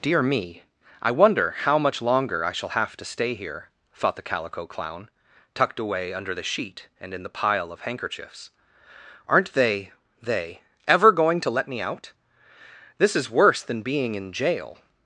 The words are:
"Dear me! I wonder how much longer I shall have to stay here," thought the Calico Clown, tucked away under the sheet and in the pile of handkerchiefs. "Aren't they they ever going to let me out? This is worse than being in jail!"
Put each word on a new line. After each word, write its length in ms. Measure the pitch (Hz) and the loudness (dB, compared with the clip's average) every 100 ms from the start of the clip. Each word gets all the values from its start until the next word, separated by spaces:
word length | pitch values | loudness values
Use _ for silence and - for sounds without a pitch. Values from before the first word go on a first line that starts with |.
"Dear 220 | 139 165 | 2 2
me! 400 | 131 135 87 85 _ _ _ - | 2 0 -2 -14 _ _ _ -4
I 120 | 117 | -2
wonder 400 | 131 208 180 85 | 6 6 6 0
how 260 | - - 151 | 0 2 2
much 240 | 147 - | 2 0
longer 420 | 117 131 127 85 | 2 2 2 -2
I 100 | 82 | -2
shall 200 | - 95 | -4 -4
have 240 | 113 107 - | -2 -2 -6
to 80 | |
stay 300 | - - 120 | -12 -4 -4
here," 340 | 110 90 73 - _ _ | -4 -8 -10 -16 _ _
thought 220 | - 101 | -2 -2
the 80 | - | -2
Calico 420 | - 90 82 - | -6 -6 -6 -10
Clown, 460 | 87 - 80 82 107 _ _ _ _ | -10 -8 -8 -10 -16 _ _ _ _
tucked 260 | - 127 - | 0 0 0
away 320 | 110 92 92 | -2 -2 -2
under 220 | 92 95 | -6 -6
the 80 | 87 | -6
sheet 460 | - - 107 - - _ | -6 -6 -8 -12 -20 _
and 140 | 95 | -12
in 80 | 92 | -10
the 160 | 92 - | -10 -2
pile 340 | 104 101 85 | 0 0 -2
of 100 | 85 | -8
handkerchiefs. 680 | - 123 92 - - - - _ _ _ - - - - - | -8 -6 -8 -8 -12 -16 -20 _ _ _ -20 -20 -20 -20 2
"Aren't 260 | 160 185 | 2 2
they 380 | 139 120 101 95 _ _ _ | 2 2 2 -6 _ _ _
they 440 | - 107 85 90 _ _ - | -2 -2 -2 -12 _ _ 2
ever 240 | 175 214 | 6 6
going 280 | 170 160 170 | 6 2 2
to 100 | 143 | 0
let 160 | 117 139 | -2 -4
me 140 | 123 | -6
out? 320 | 95 165 - _ _ _ _ - - - - _ | -6 -6 -12 _ _ _ _ -20 -20 -20 -20 _
This 180 | 208 | 2
is 140 | 170 127 | 2 0
worse 320 | 120 190 - | 6 6 4
than 220 | - 113 | -6 -6
being 320 | 110 143 123 | -4 -2 -2
in 180 | 104 95 | -4 -6
jail!" 460 | 90 143 139 65 - _ _ | -2 -2 -2 -8 -16 _ _